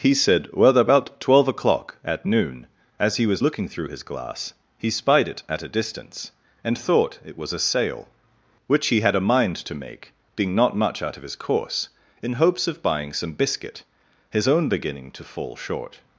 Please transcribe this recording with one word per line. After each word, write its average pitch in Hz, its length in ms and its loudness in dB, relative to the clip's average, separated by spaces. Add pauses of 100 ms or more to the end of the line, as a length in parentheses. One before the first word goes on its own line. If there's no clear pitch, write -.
He 135 140 4
said 90 360 2
"well 123 280 6
about 131 400 2
twelve 131 280 6
o'clock - 560 0
at 82 220 -4
noon, 82 400 0 (320)
as 104 200 0
he 117 100 2
was 98 160 2
looking 117 260 0
through 78 220 -6
his 69 120 -12
glass, 64 520 -10 (240)
he 117 120 -2
spied 135 380 2
it - 220 -10
at 78 120 -2
a 80 60 -10
distance, - 640 -6 (320)
and 120 140 -2
thought 143 480 2
it 82 120 -12
was 76 140 -8
a 85 80 -6
sail, 76 480 -4 (600)
which 143 200 2
he 110 140 2
had 101 120 2
a 98 60 2
mind 104 380 0
to - 180 -8
make, 62 380 -14 (240)
being 95 180 0
not 120 180 2
much 101 280 -2
out 73 160 -6
of 69 60 -16
his 71 120 -12
course, - 540 -4 (320)
in 123 180 -4
hopes 180 260 2
of 165 160 -6
buying 76 300 -2
some 80 220 -6
biscuit, - 500 -4 (460)
his 107 180 0
own 151 220 2
beginning 71 420 -4
to - 140 -16
fall 64 320 -10
short. - 420 -8 (180)